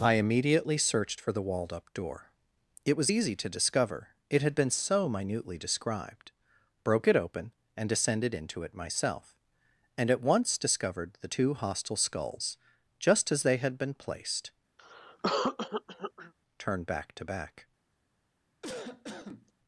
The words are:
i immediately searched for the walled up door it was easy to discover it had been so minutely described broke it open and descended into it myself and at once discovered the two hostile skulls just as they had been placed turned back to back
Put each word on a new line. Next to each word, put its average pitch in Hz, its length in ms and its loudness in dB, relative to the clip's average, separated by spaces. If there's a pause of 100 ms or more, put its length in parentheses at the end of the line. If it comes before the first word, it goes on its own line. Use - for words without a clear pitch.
i 113 120 6
immediately 131 640 4
searched - 420 0
for - 140 -2
the 101 100 -2
walled 90 300 -4
up - 200 -12
door 85 380 -8 (540)
it 143 120 2
was 151 140 2
easy 202 280 2
to - 140 -6
discover 90 600 0 (180)
it 143 140 4
had 143 120 0
been 135 160 2
so 196 380 0
minutely 98 500 -4
described - 720 -6 (520)
broke 113 240 4
it 208 80 6
open 101 360 -2 (240)
and 107 120 -2
descended 110 460 2
into 78 280 -6
it 82 120 -8
myself - 640 -4 (580)
and 117 140 2
at 127 120 4
once 175 360 4
discovered 90 640 -2
the - 60 -10
two 131 280 2
hostile 104 420 -4
skulls - 600 -4 (400)
just - 320 4
as 147 140 0
they 131 140 4
had 127 200 -2
been 139 160 -4
placed - 560 -8 (2000)
turned 92 260 -2
back 80 300 -6
to 90 100 -12
back 87 420 -8 (2000)